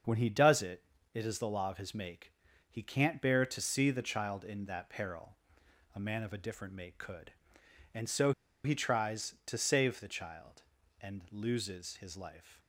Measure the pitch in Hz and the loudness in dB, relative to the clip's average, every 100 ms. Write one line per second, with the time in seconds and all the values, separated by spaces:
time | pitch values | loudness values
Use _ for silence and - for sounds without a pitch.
0 | - 113 117 104 147 143 95 90 _ _ | 2 2 2 8 8 8 2 -8 _ _
1 | _ 117 110 101 110 104 95 95 95 110 | _ -4 -4 -2 -2 0 -2 -2 -8 -6
2 | 90 85 - _ _ _ _ - - 135 | -8 -10 -20 _ _ _ _ -12 -4 2
3 | 151 - 131 131 127 - - - 139 127 | 2 4 2 4 2 -2 -2 2 2 2
4 | 117 110 104 98 - 101 98 90 - - | -2 -2 -2 -4 -6 -8 -6 -6 -8 -6
5 | 101 85 - - _ - _ _ _ 101 | -6 -6 -12 -20 _ -20 _ _ _ -6
6 | 104 110 107 101 113 - 95 95 90 - | -4 -4 -4 -6 -6 -8 -10 -10 -12 -12
7 | - 87 - - _ - - - - 113 | -12 -12 -14 -20 _ -20 -20 -20 -12 -8
8 | 117 - 143 135 _ _ 143 143 - 117 | -6 2 4 2 _ _ -2 0 2 2
9 | 107 110 - - - 117 - 143 131 - | 2 -2 -8 -10 -8 -2 4 6 4 0
10 | 101 - 85 82 62 - _ _ _ _ | -8 -8 -8 -12 -16 -20 _ _ _ _
11 | 98 98 87 104 117 120 101 92 87 - | -10 -10 -10 -4 -2 0 -2 -8 -10 -12
12 | 95 90 85 82 - - | -12 -10 -12 -14 -20 -20